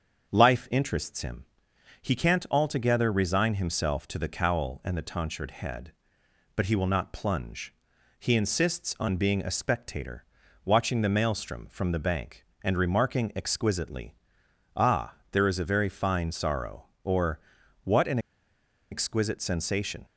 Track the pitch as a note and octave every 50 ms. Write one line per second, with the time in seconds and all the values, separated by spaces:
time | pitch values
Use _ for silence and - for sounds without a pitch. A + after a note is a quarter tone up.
0 | _ _ _ _ _ _ - G2+ A#2 B2+ B2+ B2 - - - C3+ C#3 - - D#2
1 | - - _ - - C2 A#1+ A#1+ - _ _ _ _ _ _ _ _ - - _
2 | - - C3 - - E3+ F3+ F3+ - - - C#3+ D3+ D3+ - C#3 A2+ B2 A#2+ A#2
3 | A#2 A2+ G2 G2 F#2+ E2+ F#2 F#2+ G#2+ A2+ G#2 G2 F#2+ E2 - - - D2+ C#2+ C#2+
4 | - - - D#2+ D#2 D2+ - - F2+ F2 F2 E2 C#2+ B1+ C2 - - G2 F2+ E2
5 | D2+ - - F2 E2 D#2+ - - D2+ C#2+ - - - C#2+ A#1+ A#1 B1+ - _ _
6 | _ _ _ _ _ _ _ _ _ _ _ - F#2+ F#2 A2 G2 F#2 F#2 G2 F#2
7 | - - - - - G#2+ F#2+ C#2+ A#1+ A1+ A#1 - - - _ _ _ _ _ _
8 | _ _ _ _ - - A#2+ A2+ G#2 - - - E3 F3 - - - - - -
9 | - A2 F#2 F2 G2+ G2+ G2+ G2 - - - - - - A#2+ - - - - D2+
10 | B1+ B1+ B1 A#1+ _ _ _ _ _ - _ _ _ F#2 G2+ A#2 - - B2+ A#2
11 | G#2+ G2+ G2+ G#2+ A2+ A2+ G#2 - - - - A#1 A1+ G#1+ - - F#2+ F2+ E2+ D#2+
12 | D2 F#2 F2 C#2+ A#1 - - - _ _ _ _ - G2+ F#2+ F2 F2+ F2 F2+ G#2
13 | B2+ B2+ - C3 A2+ G2+ - G2 - - - - A2 A2 F#2+ F2+ D#2 - C#2+ B1+
14 | A1+ - _ _ _ _ _ _ _ _ _ _ _ _ _ - G#2+ B2 A2+ C#2
15 | A1+ - - _ _ _ - G2 G2+ G2 F2 F#2 E2+ D2+ G2+ G#2 G#2 F#2+ - -
16 | - F#2+ F#2 F2+ E2+ E2 D#2+ - - D#2+ D2 C2+ A#1 G#1 G1+ A#1 - _ _ _
17 | _ G2 F#2 F#2 F2 E2 D2+ - _ _ _ _ _ _ _ _ _ F#2 G2+ B2
18 | E3+ - C#3+ A#2+ - _ _ _ _ _ _ _ _ _ _ _ _ _ - -
19 | - - - A2+ G#2+ G#2+ - - - - F2+ E2+ D#2+ - G#2 G2+ G2+ - - -
20 | - _ _